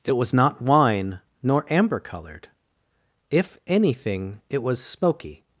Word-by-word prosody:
It - - 0
was 125 -1 -1
not 130 +1 +3
wine 110 -9 +3 0.2
nor 140 +3 +2
amber 190 +9 +2
colored; 80 -3 -15 0.8
if 180 +5 0
anything, 110 - -1
it 140 -3 -3
was 125 0 -2
smoky. 135 - -3
130 Hz, 130 wpm, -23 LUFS, 100-150 Hz, 0.8 s, not